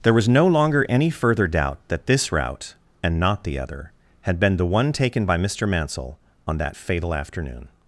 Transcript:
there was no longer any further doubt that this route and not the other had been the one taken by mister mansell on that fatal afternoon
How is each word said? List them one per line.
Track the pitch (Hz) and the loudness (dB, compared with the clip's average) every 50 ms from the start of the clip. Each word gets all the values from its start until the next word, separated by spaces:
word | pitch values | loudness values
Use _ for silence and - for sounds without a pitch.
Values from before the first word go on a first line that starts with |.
| - | 4
there | 113 113 | 4 4
was | 117 104 | 4 4
no | 117 120 139 170 | 4 4 6 4
longer | 185 170 151 151 156 147 143 135 - | 4 4 4 2 2 2 0 0 2
any | 120 127 151 165 | 2 2 2 0
further | 156 - - 117 113 104 101 | 0 0 0 0 2 2 0
doubt | 85 82 82 71 69 71 - _ _ | 2 2 0 0 -2 -4 -8 _ _
that | 85 - - | -6 -6 0
this | - 131 135 - - | 0 0 0 0 -2
route | 87 78 65 62 - - - - - _ _ _ _ _ - | -2 -2 -2 -4 -8 -10 -14 -18 -20 _ _ _ _ _ -4
and | 85 82 82 | -2 0 2
not | 87 95 104 101 - | 2 0 0 -2 -6
the | 87 69 67 | -8 -6 -6
other | 65 - - 69 - - _ _ _ _ _ _ | -8 -8 -10 -14 -14 -16 _ _ _ _ _ _
had | _ 98 90 85 | _ -4 0 2
been | 104 98 95 | 2 2 4
the | 87 90 | 2 2
one | 87 92 110 131 147 147 | 2 2 2 2 0 0
taken | - 135 123 - 123 107 | 0 -2 0 0 0 0
by | 92 87 | 2 2
mister | 85 92 101 - - 110 | 0 0 -2 -2 -4 -2
mansell | 101 95 82 78 71 - - 65 64 71 _ _ _ _ _ _ | -2 0 -2 -2 -4 -8 -10 -10 -12 -14 _ _ _ _ _ _
on | - 80 | -6 -4
that | 76 78 71 - | -4 -4 -6 -6
fatal | - - - 92 85 80 85 82 | -10 -6 -4 -4 -2 -2 -2 -4
afternoon | 73 71 - - 90 80 67 60 60 - - _ _ _ | -4 -6 -8 -8 -8 -8 -8 -10 -14 -16 -20 _ _ _